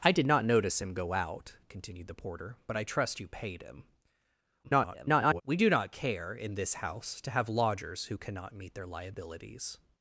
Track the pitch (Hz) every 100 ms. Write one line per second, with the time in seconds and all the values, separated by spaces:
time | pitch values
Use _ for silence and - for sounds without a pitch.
0 | 175 175 139 147 113 117 98 - 95 90
1 | 87 92 82 90 - - _ 98 95 87
2 | 87 - 98 85 85 120 - 110 107 -
3 | 131 - 95 - 107 87 - 69 - _
4 | _ _ _ _ _ _ - 139 98 -
5 | - 151 151 - - 170 220 151 95 -
6 | 139 92 85 117 110 98 92 - 85 95
7 | - - - 117 113 110 113 98 80 90
8 | - 104 - 95 92 104 92 - 90 85
9 | 92 101 82 82 104 127 - - _ _